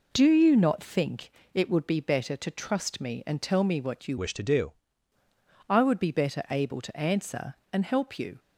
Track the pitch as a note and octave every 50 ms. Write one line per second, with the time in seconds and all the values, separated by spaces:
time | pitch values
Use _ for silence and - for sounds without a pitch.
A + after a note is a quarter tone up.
0 | _ _ _ - C4+ D#4 D#4+ D#4 D#4+ D#4+ D4 A3+ F3+ D#3 - - - - - F#3+
1 | D#3 C3+ B2 A#2+ - - _ _ _ _ _ F3 F3+ - F#3+ E3 D3 - E3 D#3
2 | C#3 - D3 C3 A#2+ - C#3+ - - E3+ - - - - A3 F3+ - - - -
3 | C#3 A#2+ A#2 B2 - - D3+ C#3+ - - G3 F#3+ G3 G3 F3 D3 B2+ C3 A#2+ _
4 | - - C3+ A#2 F#2 E2+ - - G2+ A#2+ D3 C3+ F#2 C2+ _ _ _ _ _ _
5 | _ _ _ _ _ _ _ _ _ _ _ _ _ - G3 A3 B3+ C4+ B3 F3+
6 | G3 E3 C#3+ D#3+ C#3+ C#3 - D3 - - C#3 C#3 C#3+ C#3 - C3 - - - C#3+
7 | D3 E3 G3 G3+ - - - - - C3+ - _ _ _ - F#3+ F#3+ - C4 C4+
8 | C4+ C4+ - - A#2+ G2+ - - _ _ _